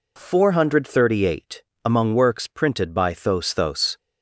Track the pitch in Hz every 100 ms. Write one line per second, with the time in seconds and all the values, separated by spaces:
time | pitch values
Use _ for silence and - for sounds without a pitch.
0 | _ - - 180 202 170 156 147 135 135
1 | 120 110 95 78 _ - _ _ 117 117
2 | 113 113 123 - - - 156 120 87 85
3 | 90 85 110 92 - - 80 71 - -
4 | _ _